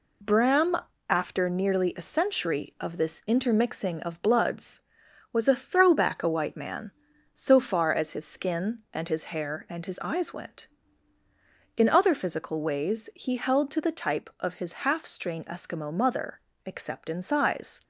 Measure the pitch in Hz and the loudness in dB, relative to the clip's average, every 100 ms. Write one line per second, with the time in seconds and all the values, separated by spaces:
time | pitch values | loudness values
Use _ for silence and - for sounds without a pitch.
0 | _ _ 202 214 247 277 339 359 - _ | _ _ 2 4 6 4 2 -2 -6 _
1 | - 180 - - 180 180 196 190 185 - | 0 0 0 0 0 2 2 2 0 -2
2 | - - 403 - - 143 - _ 170 170 | -4 0 0 -2 -2 -2 -4 _ -8 -2
3 | 160 - - 247 254 220 233 - 190 165 | -2 -2 0 0 4 2 2 -2 -4 -4
4 | - 165 208 233 180 - - - _ _ | -8 -2 2 2 2 -2 -4 -6 _ _
5 | _ - _ 226 226 254 - 370 370 254 | _ -20 _ 2 2 2 2 6 6 6
6 | 175 - 170 160 151 - - 90 - _ | 2 0 -2 0 -4 -6 -8 -8 -10 _
7 | _ _ _ - - 262 262 180 160 156 | _ _ _ -8 6 6 6 2 2 2
8 | 156 - - - 185 170 196 240 _ - | 0 -4 -6 -4 -4 -2 -4 -6 _ -8
9 | 165 160 - 165 147 156 - 170 170 185 | -2 -2 -2 -6 -4 -6 -8 -8 -6 -6
10 | 180 320 - - - - - _ _ _ | -4 -2 -2 -6 -12 -14 -16 _ _ _
11 | _ _ _ _ _ _ _ - 226 339 | _ _ _ _ _ _ _ 2 6 6
12 | 392 302 180 165 - 160 151 143 160 220 | 4 0 -2 -4 -4 -4 -2 -2 -2 -2
13 | - - - 247 - 269 277 - 330 320 | -6 -8 -6 -2 2 2 2 -2 -2 -2
14 | 156 151 - _ 185 - 175 - 262 311 | -2 -2 -6 _ -6 -4 -8 -2 -2 -2
15 | - - 175 165 - 175 - 160 151 170 | -4 -4 -4 -6 -8 -8 -6 -6 -4 0
16 | 247 - - - _ _ - - - 123 | 0 0 -6 -10 _ _ -12 -8 -6 -6
17 | - 170 185 294 214 - - - | -6 -4 -2 0 0 0 -6 -8